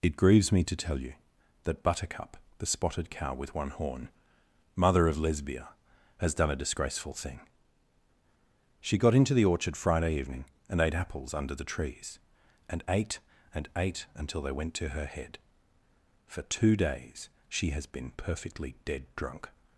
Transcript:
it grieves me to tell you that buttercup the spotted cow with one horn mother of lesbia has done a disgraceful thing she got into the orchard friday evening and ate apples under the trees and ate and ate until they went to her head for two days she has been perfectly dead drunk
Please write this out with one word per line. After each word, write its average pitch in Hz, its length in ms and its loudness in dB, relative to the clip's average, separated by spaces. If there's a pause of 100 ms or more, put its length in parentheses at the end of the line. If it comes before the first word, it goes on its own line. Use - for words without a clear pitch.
it 85 140 4
grieves 98 360 8
me 90 120 6
to 87 120 -2
tell 76 240 -4
you 64 140 -8 (520)
that 80 180 -4
buttercup - 520 -2 (220)
the - 80 -8
spotted - 460 -2
cow 67 240 -6
with 69 180 -8
one 73 160 -4
horn 65 400 -6 (680)
mother 90 320 6
of 76 120 2
lesbia 73 500 -2 (480)
has 82 160 -2
done 80 160 2
a 71 60 0
disgraceful - 580 -4
thing 65 280 -10 (1400)
she - 180 0
got 110 160 6
into 135 220 6
the 117 100 6
orchard 85 320 2
friday 82 380 2
evening 65 300 -6 (240)
and 85 120 2
ate 80 140 4
apples 76 400 -4
under 71 180 -4
the - 160 -8
trees - 480 -6 (520)
and 85 180 -4
ate 104 320 0 (340)
and 78 220 -4
ate 90 400 -4
until 76 260 -6
they 69 120 -4
went 78 220 -4
to 82 140 -4
her 71 160 -6
head - 320 -12 (880)
for - 160 -10
two 110 340 4
days 67 520 -4 (200)
she - 220 -2
has 69 140 -4
been 64 260 -10
perfectly - 760 -8
dead 69 200 -6 (120)
drunk - 340 -10 (260)